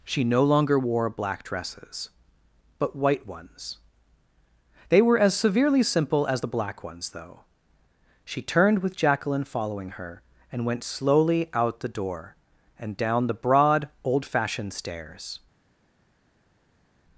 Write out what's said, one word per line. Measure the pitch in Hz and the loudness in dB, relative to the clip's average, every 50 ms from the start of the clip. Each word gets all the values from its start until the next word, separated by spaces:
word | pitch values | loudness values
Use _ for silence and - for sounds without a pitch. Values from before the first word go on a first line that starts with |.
| _ | _
She | - - 151 123 | -6 -4 -2 0
no | 117 120 123 139 | 2 4 4 4
longer | 143 147 147 151 143 143 135 | 4 4 4 4 2 2 0
wore | 131 120 117 117 117 113 | 2 0 -2 0 -2 -2
black | - - 104 98 95 - - | -4 -4 -6 -6 -6 -8 -8
dresses, | - 98 92 90 - - - - - - - - - _ _ _ _ _ _ _ _ _ _ _ _ _ _ | -8 -8 -8 -8 -10 -14 -14 -20 -16 -12 -12 -12 -12 _ _ _ _ _ _ _ _ _ _ _ _ _ _
but | 147 - - | -4 -4 -2
white | 139 139 139 143 - - | 0 0 0 0 0 -4
ones. | 104 87 82 85 - _ - - - - _ _ _ _ _ _ _ _ _ _ _ _ _ _ _ _ _ _ _ _ _ - - | -14 -14 -14 -16 -20 _ -14 -14 -14 -14 _ _ _ _ _ _ _ _ _ _ _ _ _ _ _ _ _ _ _ _ _ -2 4
They | 165 196 | 6 6
were | 233 233 233 233 | 6 6 4 4
as | 208 196 190 | 4 2 2
severely | - - 214 185 233 277 294 277 269 226 | 2 0 2 4 4 4 4 4 2 2
simple | - - 170 151 - 156 147 143 | 2 2 0 0 2 0 0 0
as | 139 131 117 | 0 -2 -2
the | - | -4
black | 120 117 117 104 98 92 - - | -4 -4 -4 -4 -4 -8 -10 -12
ones, | 85 82 87 - - | -14 -10 -10 -12 -10
though. | - 85 82 87 90 - _ _ _ _ _ _ _ _ _ _ _ _ _ _ _ _ _ | -10 -12 -16 -16 -20 -20 _ _ _ _ _ _ _ _ _ _ _ _ _ _ _ _ _
She | - - 131 | -10 -10 -10
turned | - - - 170 185 208 214 196 | -8 0 2 4 4 4 4 2
with | 180 185 - | 0 -4 -2
Jacqueline | - - 147 139 - - 147 139 139 139 | 2 2 2 2 2 0 -4 -2 -2 -4
following | - - 120 110 107 104 98 95 92 | -4 -4 -4 -4 -4 -4 -6 -8 -10
her, | 92 - 90 87 85 95 _ _ _ _ _ _ | -10 -12 -12 -12 -12 -16 _ _ _ _ _ _
and | - 120 117 | -6 -4 -2
went | 117 120 120 - | -2 -2 -4 -6
slowly | - - - 135 139 139 156 160 165 170 165 160 160 - | -10 -8 -2 2 4 4 6 4 4 2 0 -2 -2 -2
out | 117 120 117 110 _ | 0 0 0 -2 _
the | - 113 | -8 -8
door, | 110 110 95 95 90 80 85 - _ _ _ _ _ _ _ _ _ - | -6 -6 -6 -6 -6 -8 -12 -18 _ _ _ _ _ _ _ _ _ -12
and | 117 107 101 | -10 -10 -4
down | - 117 110 117 120 123 | -4 -2 0 0 0 0
the | 117 110 | -2 -4
broad, | - - 123 131 139 147 151 151 156 147 - _ _ - | -4 0 4 4 6 6 4 2 0 -2 -6 _ _ -4
old | 131 123 143 135 | -2 -2 -2 -2
fashioned | - - 120 110 110 - - 104 98 - | -2 -4 -2 -2 -2 -6 -6 -8 -8 -10
stairs. | - - 98 87 82 80 - 87 92 - - - - _ _ _ _ _ _ _ _ _ _ _ _ _ _ _ _ _ _ _ _ _ _ _ _ _ _ _ _ _ _ _ _ _ _ _ | -10 -10 -10 -10 -10 -12 -14 -16 -16 -16 -16 -16 -18 _ _ _ _ _ _ _ _ _ _ _ _ _ _ _ _ _ _ _ _ _ _ _ _ _ _ _ _ _ _ _ _ _ _ _